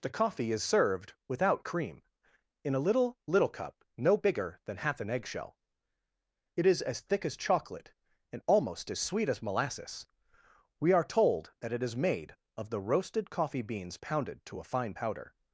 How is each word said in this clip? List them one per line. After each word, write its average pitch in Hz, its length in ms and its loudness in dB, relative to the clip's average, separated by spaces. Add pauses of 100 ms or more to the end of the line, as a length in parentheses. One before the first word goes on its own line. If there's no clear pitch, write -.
The - 80 -4
coffee 143 420 0
is 110 120 0
served 101 500 2 (140)
without 160 360 0
cream, 135 380 -6 (640)
in 139 100 0
a 131 60 2
little 240 480 2
little 165 220 4
cup - 360 -10 (100)
no 165 220 4
bigger 101 480 -2
than 98 140 -6
half 143 240 -4
an 104 80 -6
eggshell. - 480 -6 (1000)
It 175 100 0
is 180 160 6
as 123 200 -4
thick 196 240 -2
as - 100 -2
chocolate, - 580 -2 (380)
and 110 160 -10
almost 151 420 2
as 98 120 -4
sweet 208 260 -2
as 123 160 -2
molasses; - 640 -4 (720)
we 165 140 6
are 170 100 6
told 123 560 2
that 113 140 -4
it 120 100 -2
is 117 140 -4
made 123 400 -2 (180)
of 107 140 -8
the 110 100 -2
roasted 165 500 -2
coffee 143 320 -2
beans 101 360 -6
pounded 110 500 -6
to - 140 -10
a - 100 -14
fine 120 240 -2
powder. - 460 -6 (160)